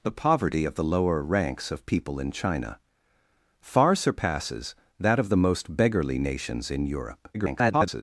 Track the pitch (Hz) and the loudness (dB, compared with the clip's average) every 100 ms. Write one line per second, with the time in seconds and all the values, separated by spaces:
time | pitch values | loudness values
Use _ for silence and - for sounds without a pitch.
0 | 107 - 151 156 90 80 76 - 78 90 | -4 0 2 2 2 0 -2 -2 0 2
1 | 90 80 73 98 76 65 - 76 - 87 | 2 0 0 0 0 -4 -8 -10 -2 -2
2 | - 69 67 - 101 76 55 - _ _ | -2 -6 -6 -4 -4 -2 -6 -12 _ _
3 | _ _ _ _ _ _ - 127 151 190 | _ _ _ _ _ _ 0 4 6 4
4 | - - 90 73 - 57 - - _ _ | 0 0 -2 -2 -6 -8 -10 -16 _ _
5 | 101 120 101 98 92 90 - 78 113 101 | 2 2 4 4 4 2 -4 0 2 2
6 | 69 65 69 65 - 58 58 69 71 69 | 0 0 -2 -4 -6 -6 -4 -4 -2 -4
7 | 57 - - 107 92 67 117 147 165 - | -8 -14 -12 -4 -4 0 0 2 -2 -2